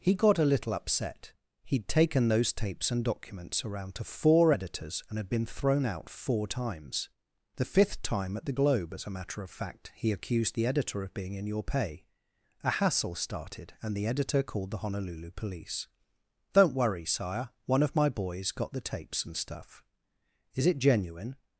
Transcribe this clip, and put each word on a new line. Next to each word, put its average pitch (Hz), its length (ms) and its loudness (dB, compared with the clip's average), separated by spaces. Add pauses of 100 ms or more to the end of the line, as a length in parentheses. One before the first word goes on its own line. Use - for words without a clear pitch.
"He 196 140 4
got 202 240 6
a 156 60 4
little 139 280 2
upset. - 600 -4 (280)
He'd 120 260 -2
taken 156 400 4
those 113 240 4
tapes - 380 -2
and 120 160 0
documents - 580 -6
around 98 320 -6
to - 80 -8
four 160 480 4
editors 90 600 -2
and 110 100 -4
had 98 100 -4
been 117 160 0
thrown 139 400 0
out 95 240 -4
four 107 380 -2
times. 92 640 -6 (480)
The 123 80 0
fifth - 360 4
time 98 360 0
at - 80 -6
the 135 140 -2
Globe, 127 360 2
as 82 140 -8
a 98 100 -6
matter 92 260 -8
of 92 80 -10
fact - 460 -10
he 110 160 0
accused 113 420 0
the 113 120 0
editor 127 360 -2
of 95 120 -8
being 95 200 -6
in 98 120 -6
your 104 180 -2
pay. 98 440 -2 (540)
A 135 100 0
hassle 143 420 0
started, 82 580 -8 (100)
and 107 140 -2
the 101 100 0
editor 135 360 2
called 98 280 -4
the 104 140 -4
Honolulu 90 460 -4
police. - 580 -8 (640)
Don't 175 220 8
worry, 104 320 0
Sire; 101 460 -4 (120)
one 131 180 4
of 147 140 2
my 147 140 4
boys 95 420 -4
got - 220 -4
the 131 80 -4
tapes - 420 -6
and 82 100 -8
stuff." - 480 -10 (720)
"Is 131 120 0
it 170 120 4
genuine?" 110 600 2 (220)